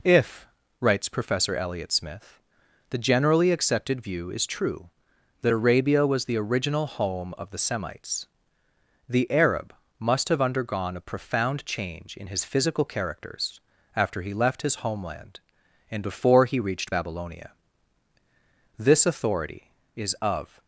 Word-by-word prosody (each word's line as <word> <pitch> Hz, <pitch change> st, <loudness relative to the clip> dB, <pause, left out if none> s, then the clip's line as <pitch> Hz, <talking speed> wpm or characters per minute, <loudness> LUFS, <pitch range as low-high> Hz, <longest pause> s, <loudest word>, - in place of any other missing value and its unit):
"If", 175 Hz, -7 st, +5 dB, 0.3 s
writes -, -, +3 dB
Professor -, -, 0 dB
Elliot 90 Hz, -2 st, -6 dB
Smith, -, -, -2 dB, 0.5 s
"the -, -, -3 dB
generally 150 Hz, +9 st, +4 dB
accepted 135 Hz, -5 st, +1 dB
view 90 Hz, -4 st, -7 dB
is -, -, 0 dB
true, 85 Hz, -, -4 dB, 0.5 s
that 115 Hz, -, +3 dB
Arabia 130 Hz, +6 st, +4 dB
was 135 Hz, -3 st, +1 dB
the 120 Hz, -3 st, -2 dB
original 130 Hz, +8 st, 0 dB
home 90 Hz, -7 st, -4 dB
of -, -, -11 dB
the -, -, -11 dB
Semites, -, -, -3 dB, 0.8 s
the 125 Hz, 0 st, +1 dB
Arab -, -, +3 dB, 0.2 s
must 120 Hz, +4 st, +1 dB
have 165 Hz, -3 st, +3 dB
undergone 120 Hz, -9 st, -1 dB
a 90 Hz, -, -10 dB
profound 125 Hz, +9 st, -3 dB
change 90 Hz, -7 st, -7 dB
in 100 Hz, -, -13 dB
his 95 Hz, -1 st, -1 dB
physical 150 Hz, +2 st, +1 dB
characters 95 Hz, -, -5 dB, 0.4 s
after -, -, 0 dB
he 100 Hz, +2 st, -7 dB
left 125 Hz, +4 st, +1 dB
his 145 Hz, -2 st, -1 dB
homeland 95 Hz, -, -7 dB, 0.5 s
and 110 Hz, -2 st, -6 dB
before 125 Hz, +6 st, +6 dB
he 130 Hz, +1 st, -1 dB
reached 95 Hz, -5 st, -4 dB
Babylonia." 85 Hz, -2 st, -6 dB, 1.3 s
This 150 Hz, +8 st, +7 dB
authority 170 Hz, -5 st, -2 dB, 0.2 s
is 105 Hz, -5 st, -2 dB
of -, -, -4 dB
120 Hz, 135 wpm, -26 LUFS, 95-135 Hz, 1.3 s, This